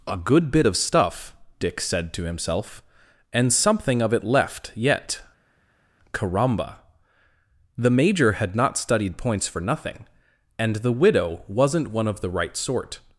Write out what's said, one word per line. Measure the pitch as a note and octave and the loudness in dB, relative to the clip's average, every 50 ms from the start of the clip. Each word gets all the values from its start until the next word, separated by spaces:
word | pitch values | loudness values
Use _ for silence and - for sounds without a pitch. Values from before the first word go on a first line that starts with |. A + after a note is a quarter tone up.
| _ | _
"A | - G2+ | -6 -8
good | F2+ E2+ A2+ C3+ E3+ E3+ C3+ | -4 2 4 4 4 4 4
bit | A#2+ D#3 C#3+ | 2 4 4
of | A2 F2+ | 4 2
stuff," | - - - - F3 G#2+ E2+ - - - - - - - - _ _ | 0 -2 2 2 2 2 2 -2 -10 -16 -18 -18 -20 -20 -20 _ _
Dick | - E2+ - - | -4 -4 -4 -4
said | - - - F2 E2+ E2 - | -6 -4 -2 -4 -4 -6 -6
to | - E2+ | -6 -6
himself, | E2 E2+ E2 - - E2 F#2 G#2+ - - - _ _ _ _ _ _ _ _ _ _ | -6 -6 -6 -4 -4 -4 -4 -4 -8 -16 -20 _ _ _ _ _ _ _ _ _ _
"and | - A#2+ B2 B2+ | 0 2 2 2
something | A#2+ - - G#3 A3 G#3+ - - B2 A#2+ | 2 2 2 2 2 2 0 0 0 2
of | A2+ G#2+ A#2 | 2 2 2
it | G#2 F#2+ | 0 0
left | G#2 C3 C3+ - - - - - - - | 2 2 2 2 2 -6 -14 -16 -14 -8
yet; | G#2+ A2+ C#3 C#3+ - - - - - - - _ _ _ _ _ _ _ _ _ _ _ _ _ _ _ _ | -2 0 2 2 0 -2 -8 -10 -10 -10 -20 _ _ _ _ _ _ _ _ _ _ _ _ _ _ _ _
caramba!" | - - - F#2 F2 G2 A#2+ C3 A#2 F2 - - - - _ _ _ _ _ _ _ _ _ _ _ _ _ _ _ _ _ _ _ | -6 -4 -4 0 0 2 2 2 0 -2 -4 -8 -10 -20 _ _ _ _ _ _ _ _ _ _ _ _ _ _ _ _ _ _ _
The | - A#2 B2 | 0 2 4
Major | B2 B2+ D3 G3+ G#3+ F3 C3+ G#2+ | 4 6 4 4 4 4 4 2
had | G2+ - A2+ F#2 F#2 | 4 2 -4 -2 0
not | A2+ B2+ - - - | 0 0 0 -2 -6
studied | - - B2 A2 G#2 F#2 E2 | -2 0 0 0 0 -2 -4
points | - - B2 A2 G2 - | -4 -2 -2 -2 -2 -4
for | - - E2+ | -6 -6 -6
nothing, | E2+ G#2 D3+ - - - - - - _ _ _ _ _ _ _ _ _ _ - | -4 -4 -4 -4 -6 -12 -12 -12 -20 _ _ _ _ _ _ _ _ _ _ -4
and | A2+ A2+ G#2+ | -2 -2 -2
the | G#2+ A2 B2 | 0 0 -2
Widow | A#2+ B2 E3 G#3+ D#3+ F#2+ F2+ E2+ E2+ - - - | 2 4 4 4 4 4 2 0 -4 -8 -10 -6
wasn't | G2 A#2 C#3 C#3+ C3+ E3+ C3+ G2+ | 2 2 2 2 2 -2 -2 -2
one | G#2+ A2+ A2 | -2 0 0
of | A2 G2+ - | 0 -2 -2
the | - F#2 | -4 -4
right | F2 F2 E2+ E2 - | -2 -2 -2 -2 -4
sort. | - - - B2+ G#2+ - - - - _ _ _ | -6 -4 -2 -4 -4 -4 -6 -14 -18 _ _ _